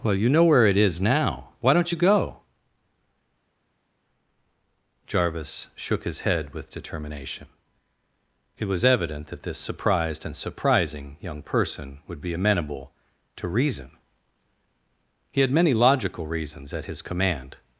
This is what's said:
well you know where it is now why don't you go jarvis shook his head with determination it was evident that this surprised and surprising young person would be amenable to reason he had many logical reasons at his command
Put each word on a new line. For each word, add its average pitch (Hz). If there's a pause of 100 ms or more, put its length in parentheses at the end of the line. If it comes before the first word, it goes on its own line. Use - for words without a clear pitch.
well 104
you 104
know 160
where 139
it 98
is 95
now 104
why 131
don't 170
you 170
go 160 (2500)
jarvis 82
shook -
his 82
head 80
with 76
determination 76 (1080)
it 107
was 95
evident 82
that -
this 80
surprised 85
and 76
surprising 76
young 76
person 71
would 76
be 85
amenable 85 (420)
to -
reason 90 (1400)
he -
had 131
many 160
logical 113
reasons 78
at 80
his 80
command 85 (240)